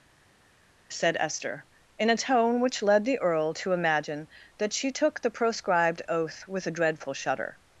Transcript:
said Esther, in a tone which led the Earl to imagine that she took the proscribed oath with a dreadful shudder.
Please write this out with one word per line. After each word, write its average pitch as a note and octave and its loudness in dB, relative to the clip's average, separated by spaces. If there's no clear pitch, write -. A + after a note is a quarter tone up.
said E3 0
Esther, D3+ -4
in A3 2
a A3+ 4
tone A#3+ 2
which B3+ 0
led G#3 4
the C4+ 2
Earl D#3+ 0
to F#3 -4
imagine D#3 0
that G#3+ -2
she C4+ -2
took D4 0
the A3+ -2
proscribed F3 0
oath E3 -2
with F#3 -4
a E3 -2
dreadful D#3 -2
shudder. - -4